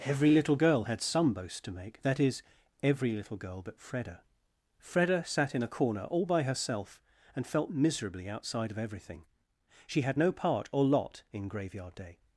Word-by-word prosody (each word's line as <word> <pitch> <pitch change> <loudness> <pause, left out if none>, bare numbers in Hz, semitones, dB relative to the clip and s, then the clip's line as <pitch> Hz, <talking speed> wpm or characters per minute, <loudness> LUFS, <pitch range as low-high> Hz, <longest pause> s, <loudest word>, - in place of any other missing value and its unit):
Every 140 +2 +5
little 150 -1 +6
girl 150 -6 +5
had 115 +1 -4
some 165 -8 +3
boast 90 -2 -9
to 100 - -8
make, 95 +5 -13
that 135 +1 +1
is, 130 -2 +2 0.4
every 135 -4 +2
little 105 0 -7
girl 95 -1 -10
but 110 +4 -14
Freda. 120 -10 -8 0.6
Freda 175 -1 +2
sat 145 -4 +1
in 125 - 0
a 115 - -2
corner 110 -9 -1
all 175 +3 0
by 170 -4 +2
herself 125 -6 -3 0.3
and 125 - -4
felt 155 +3 -1
miserably 110 - -1
outside 110 +1 -5
of 105 - -11
everything. 110 -2 -9 0.6
She 155 -3 +1
had 135 +1 -2
no 170 +5 +4
part 175 -4 -1
or 140 -1 +4
lot 140 0 +1
in 100 -2 -7
Graveyard 95 -2 -9
Day. 85 -3 -15
125 Hz, 185 wpm, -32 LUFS, 105-150 Hz, 0.6 s, little